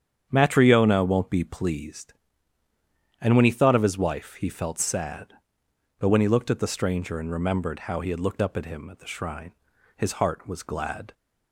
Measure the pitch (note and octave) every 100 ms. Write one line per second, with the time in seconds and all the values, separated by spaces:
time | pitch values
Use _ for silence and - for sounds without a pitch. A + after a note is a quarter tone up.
0 | _ _ _ C3 C#3+ - B2+ A#2 A2 G2
1 | F2+ F#2 F#2 F#2 - - F#2 D2 D2 -
2 | - _ _ _ _ _ _ _ _ _
3 | _ _ A#2 A#2+ A#2+ A#2 C3+ B2 G#2+ F#2
4 | F2 C#2+ - - G2 - E2+ E2 - F#2+
5 | D2+ E2 E2 _ _ _ _ _ _ _
6 | G2+ G#2+ G#2 A#2 - A2+ G#2 - G2 F2+
7 | F2 E2 D#2+ E2+ F2 F#2+ E2 D2 - -
8 | F#2 E2+ F#2+ - G2+ F#2 E2 D#2+ - -
9 | - - F2 D2+ E2 _ _ _ _ _
10 | G2+ - F#2+ D#2+ - F2+ - D#2 D2+ -
11 | G#2 _ _ _ _